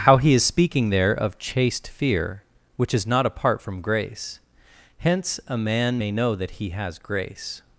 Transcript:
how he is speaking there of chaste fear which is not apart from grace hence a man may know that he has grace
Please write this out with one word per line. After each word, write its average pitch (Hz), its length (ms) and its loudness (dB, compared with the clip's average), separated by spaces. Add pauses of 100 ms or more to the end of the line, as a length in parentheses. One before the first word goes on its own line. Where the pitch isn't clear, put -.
how 135 120 10
he 139 160 4
is 120 100 6
speaking 147 460 2
there 98 220 4
of 107 260 -2
chaste - 540 -2
fear 95 500 -2 (340)
which 123 160 -2
is 107 140 0
not 123 220 2
apart - 340 0
from 92 220 -10
grace 104 580 -4 (600)
hence 180 500 -2
a 127 80 -4
man 117 420 0
may 107 160 -2
know 113 240 0
that 92 240 -8
he 98 120 -4
has 92 280 -8
grace 98 640 -8 (160)